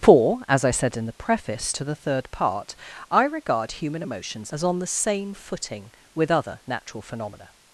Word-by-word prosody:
For, 250 - +9
as 135 0 +4
I 130 - +6
said 125 0 +1
in 115 - -4
the 115 - -7
preface 120 - -1
to - - -4
the 150 +2 -4
third 135 -4 -3
Part, - - -2 0.3
I 240 - +7
regard 285 - -1
human 160 +1 -5
emotions 110 +1 -8
as 150 +2 -5
on 180 0 +2
the 180 - -4
same 200 +1 +1
footing 115 - -9 0.2
with 160 0 +1
other 160 -4 +1
natural - - -6
phenomena. 110 -4 -11
150 Hz, 185 wpm, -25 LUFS, 115-185 Hz, 0.3 s, For